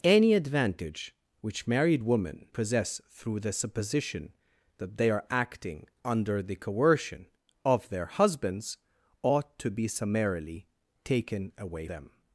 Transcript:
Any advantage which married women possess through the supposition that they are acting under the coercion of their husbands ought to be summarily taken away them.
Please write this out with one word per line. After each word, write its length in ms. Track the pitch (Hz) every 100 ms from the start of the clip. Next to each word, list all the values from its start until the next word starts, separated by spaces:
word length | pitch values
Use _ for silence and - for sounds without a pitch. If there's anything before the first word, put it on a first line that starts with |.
Any 300 | 170 214 220
advantage 800 | 208 139 143 117 87 80 78 - _ _ _
which 260 | 107 - -
married 360 | 120 165 147
women 500 | 110 120 85 - -
possess 520 | - 107 120 95 - _
through 300 | - - 107
the 140 | 107
supposition 800 | - 113 - 104 151 - 95 73 _ _ _ _ _
that 180 | 98 104
they 120 | 117
are 140 | 104 -
acting 580 | 127 123 - 95 78 - _
under 400 | 120 113 104 104
the 120 | 95
coercion 720 | 95 - 101 151 156 - - 92 _ _ _
of 240 | 139 123 -
their 180 | 95 85
husbands 680 | - 202 151 98 95 - - _ _ _ _
ought 340 | 127 143 - -
to 120 | 120
be 160 | 104 113
summarily 800 | - 104 110 104 87 80 82 _ _ _ _
taken 480 | - 127 - 104 95 -
away 300 | 98 82 80
them. 240 | 82 69 _ _